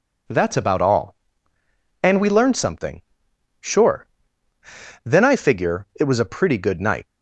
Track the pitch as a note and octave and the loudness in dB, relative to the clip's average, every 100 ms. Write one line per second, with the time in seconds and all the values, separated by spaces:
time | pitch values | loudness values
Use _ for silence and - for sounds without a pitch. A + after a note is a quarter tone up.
0 | _ _ _ A#2+ A3 - G2+ F#2 F#2 G2 | _ _ _ -2 0 -2 -2 0 2 2
1 | - _ _ _ _ _ _ _ _ _ | -2 _ _ _ _ _ _ _ _ _
2 | F3+ F#3+ G#3 G#3 C4 A#3+ G2 E2+ D2 - | 0 0 2 2 0 -2 -4 -6 -12 -12
3 | _ _ _ _ _ _ - G3 G#3+ - | _ _ _ _ _ _ -4 2 2 0
4 | - _ _ _ _ _ - - - - | -12 _ _ _ _ _ -20 -20 -20 -16
5 | A#2 D#3+ B3+ C4+ - G#2 E2+ F2 - - | 0 2 4 2 0 0 -2 -4 -8 -4
6 | D3 A#2 A2+ - F#3+ A2+ G2 F2 G#2 C#2+ | -2 0 -2 -2 -2 0 -2 -2 -2 -4
7 | - _ | -8 _